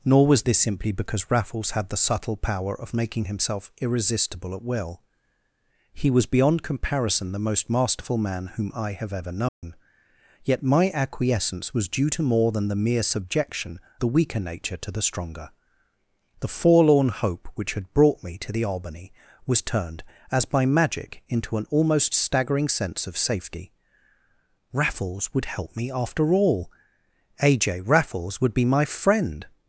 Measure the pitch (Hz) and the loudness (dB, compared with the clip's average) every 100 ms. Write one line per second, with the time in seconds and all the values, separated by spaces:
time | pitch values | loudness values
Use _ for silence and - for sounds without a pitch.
0 | 131 135 143 143 123 113 120 98 110 98 | 6 6 8 6 4 2 2 0 -4 -4
1 | - 104 - 120 107 113 107 110 101 - | -4 -4 0 -2 0 -2 -2 -2 -2 2
2 | - 110 - 107 - 98 95 - - 117 | 2 2 -2 -4 -2 -2 -4 -6 -4 -2
3 | 113 117 98 101 - 104 - _ 123 120 | -2 -4 -4 -2 -2 -2 -8 _ -2 0
4 | 107 113 - 87 92 95 120 120 85 87 | 0 2 0 -2 -8 -8 -4 -4 -4 -10
5 | _ _ _ _ _ _ _ _ _ - | _ _ _ _ _ _ _ _ _ -2
6 | 143 123 120 127 135 165 - 139 - 143 | 2 4 4 2 2 0 -2 -4 -2 -2
7 | 113 - 92 98 107 104 - 120 123 - | 2 2 0 -4 0 0 0 0 2 0
8 | - 117 104 92 92 - 101 120 107 98 | -2 -2 -2 -4 -6 -6 -6 -4 -6 -6
9 | 110 95 87 87 123 _ 85 - _ _ | -6 -6 -6 -4 -4 _ -16 -16 _ _
10 | _ _ _ _ - 127 131 147 190 160 | _ _ _ _ -2 0 4 4 4 0
11 | 135 - 127 110 - 175 - 120 101 - | -4 0 0 2 0 0 -2 -2 -2 0
12 | 147 - 143 113 113 107 101 101 110 120 | 0 0 2 4 2 2 0 0 0 2
13 | 107 107 92 151 - - - 85 _ _ | 2 0 0 -2 -2 -8 -10 -12 _ _
14 | 120 139 160 113 87 85 - 90 - 98 | 0 2 0 -2 -6 -8 -8 -8 -8 -4
15 | - - 85 80 78 _ _ _ _ _ | -4 -4 -8 -10 -16 _ _ _ _ _
16 | _ _ _ _ - - 170 170 156 143 | _ _ _ _ -4 2 6 6 6 4
17 | 135 - 107 87 - - 104 - 92 143 | 2 0 -4 -4 -10 -8 -6 -6 -2 4
18 | 151 - 90 87 - 110 110 92 87 78 | 4 4 -12 -10 -8 -4 -4 -4 -8 -12
19 | 90 - - - - 123 - 110 82 82 | -16 -20 -20 -14 -2 -2 0 -2 -2 -10
20 | - - - 131 - 139 131 151 165 - | -16 -20 -4 -4 0 0 2 2 0 -2
21 | - - _ 120 - 110 107 151 160 156 | -10 -18 _ -4 -2 -6 -2 0 2 2
22 | - - - 131 123 143 147 - 92 - | 2 0 0 -2 0 -2 0 -2 -2 -2
23 | - - - 101 - 85 - _ _ _ | -2 -2 -2 -2 -6 -12 -14 _ _ _
24 | _ _ _ _ _ _ _ 127 147 - | _ _ _ _ _ _ _ -2 -2 -2
25 | 95 98 - 135 - - - 110 123 131 | -6 -6 -4 -4 -4 -8 -8 -8 -6 -4
26 | 120 - 156 190 202 101 - _ _ _ | -4 0 2 4 4 2 -4 _ _ _
27 | _ _ _ - 143 131 104 90 95 160 | _ _ _ 2 4 4 0 -2 2 2
28 | - 92 87 - 127 117 123 139 147 - | 2 -6 -6 0 0 2 2 2 0 0
29 | - 214 127 76 - _ | 2 2 -2 -6 -14 _